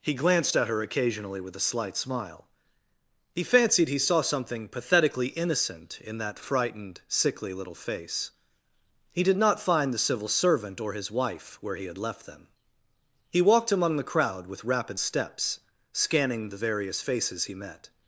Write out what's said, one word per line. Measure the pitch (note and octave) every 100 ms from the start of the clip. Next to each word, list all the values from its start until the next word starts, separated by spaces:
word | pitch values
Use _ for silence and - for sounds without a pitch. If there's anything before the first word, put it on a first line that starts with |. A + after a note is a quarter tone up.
He | -
glanced | C3 D#3+ F3+ C#3+ D3
at | A2+
her | A2
occasionally | G#2+ C#3+ A#2+ G#2 G2+ G2
with | F#2
a | F#2 -
slight | A#2+ G#2
smile. | - B2+ B2+ F#2 D#2+ _ _ _ _ _ _ _ _ _
He | -
fancied | F3 B3 A#3 - D3
he | C#3+
saw | - E3+
something | - C#3+ B2 A#2 G#2+
pathetically | B2 - F3+ D#3 B2+ B2
innocent | E3 E3+ D3 - E2 D#2+ -
in | A2 A2
that | G#2+ -
frightened, | - C3 A#2+ G#2+ G2 F2 _
sickly | - D3 - G#2
little | F#2 F#2
face. | - - G2+ E2+ - - _ _ _ _ _ _ _ _
He | -
did | F3+ F#3
not | G#3+ -
find | - E3 C#3
the | A#2+
civil | - A#2+ G#2+
servant | - F3+ D3 G2+ F#2+
or | G#2+
his | G2+ G2
wife | A2 B2 E2+ - -
where | G#2
he | F#2
had | F#2 F2
left | A2 -
them. | - D2+ - _ _ _ _ _ _ _ _
He | F3+
walked | F3+ A#3 A3+
among | G3 E3+ D3+
the |
crowd | - E3 B2+ F#2+ F2+
with | G2
rapid | A2+ B2+ - G2+
steps, | - D3 G2+ - - - _ _ _
scanning | - - D#3 C3+ A#2 G#2+
the | G2
various | A2+ G#2 G2 F#2
faces | - B2 - F2+
he | -
met. | F#2+ G2 D#2+ - _